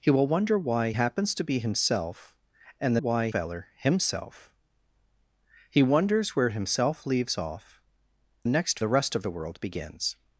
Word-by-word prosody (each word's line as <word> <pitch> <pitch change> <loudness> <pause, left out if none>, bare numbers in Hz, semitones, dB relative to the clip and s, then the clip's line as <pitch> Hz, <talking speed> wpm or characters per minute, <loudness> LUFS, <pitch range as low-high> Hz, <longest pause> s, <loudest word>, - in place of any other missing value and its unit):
He - - +2
will 140 -1 +5
wonder 205 +8 +2
why 115 - -1
happens 125 - 0
to 185 - -3
be 140 -5 -1
himself 110 -4 0 0.4
and 130 -4 +1
the - - +3
why 115 -1 0
feller 85 -5 -5
HIMSELF. 175 +7 +1 1.2
He 140 - +5
wonders 195 +10 +2
where 125 -3 +3
himself 110 +9 0
leaves 130 -2 0
off 80 -1 -9 0.7
next 155 +8 +1
the 110 - +1
rest 135 +5 +2
of - - -2
the 105 - -4
world 80 -1 -10
begins. - - -4
125 Hz, 150 wpm, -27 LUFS, 110-155 Hz, 1.2 s, will